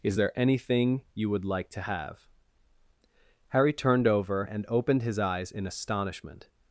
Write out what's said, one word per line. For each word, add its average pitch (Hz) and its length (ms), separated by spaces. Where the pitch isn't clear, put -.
Is 101 140
there 104 220
anything 127 640
you 107 160
would 101 140
like 95 260
to 98 120
have?" 90 440
Harry 139 220
turned 127 340
over 101 380
and 104 260
opened 123 340
his 113 160
eyes 92 320
in 98 160
astonishment. 95 840